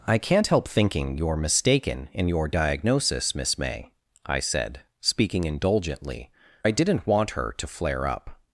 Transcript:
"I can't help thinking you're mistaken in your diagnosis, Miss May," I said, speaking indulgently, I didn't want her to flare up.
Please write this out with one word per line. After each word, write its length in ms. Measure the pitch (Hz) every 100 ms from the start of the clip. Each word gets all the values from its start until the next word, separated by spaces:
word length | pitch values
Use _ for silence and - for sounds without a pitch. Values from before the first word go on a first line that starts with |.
| -
"I 100 | 110
can't 300 | - 190 208
help 200 | 151 -
thinking 520 | - 104 80 69 69
you're 180 | 80 78
mistaken 720 | 78 - - 139 - 64 67
in 140 | - 87
your 200 | 85 78
diagnosis, 840 | 85 76 71 110 135 - 65 -
Miss 240 | - 65 -
May," 340 | 67 55 - _ _ _
I 160 | - 69
said, 400 | - 71 55 - _ _
speaking 420 | - - 107 92
indulgently, 880 | 82 73 92 107 85 69 69 58 - _ _ _
I 80 | 107
didn't 360 | 110 175 156 -
want 240 | 104 107
her 220 | - 57 -
to 100 | -
flare 400 | - 78 65 67
up. 340 | 62 - - _